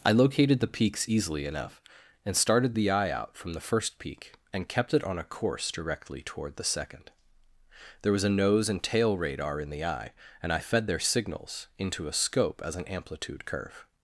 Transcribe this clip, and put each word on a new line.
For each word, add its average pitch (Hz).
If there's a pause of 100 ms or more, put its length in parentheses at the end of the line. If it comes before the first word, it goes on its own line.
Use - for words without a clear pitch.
I 101
located 135
the -
peaks -
easily 90
enough 71 (440)
and 95
started 117
the 104
eye 98
out 58
from 85
the -
first -
peak - (200)
and 92
kept -
it 151
on 95
a 85
course -
directly 78
toward 73
the 76
second. - (920)
There 101
was 98
a 101
nose 101
and 95
tail 110
radar 73
in 73
the 73
eye 78 (320)
and 85
I 80
fed 110
their 85
signals - (100)
into 92
a 73
scope -
as 80
an 87
amplitude -
curve. - (160)